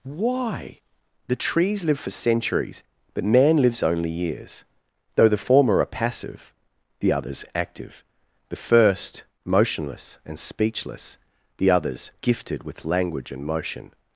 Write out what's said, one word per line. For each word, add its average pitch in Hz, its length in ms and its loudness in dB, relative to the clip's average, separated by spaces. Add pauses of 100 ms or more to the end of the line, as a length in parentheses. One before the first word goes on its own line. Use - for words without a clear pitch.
Why! 196 760 -6 (480)
the 123 80 2
trees 196 500 -2
live 151 140 0
for - 100 -8
centuries, 98 760 0 (300)
but - 100 -4
man 131 340 6
lives 123 260 2
only 85 260 0
years, 82 560 -6 (500)
though 113 120 6
the 107 100 4
former 127 420 4
are 76 60 4
passive, - 680 -6 (460)
the 95 140 2
others 69 320 -4 (100)
active; 58 480 -6 (460)
the - 60 -6
first - 680 2 (220)
motionless 92 800 -2
and 78 140 -6
speechless, - 760 -4 (400)
the 95 120 4
others 78 420 0 (100)
gifted 85 420 -2
with - 220 -12
language 82 460 -2
and 67 140 -10
motion. 76 480 -6 (220)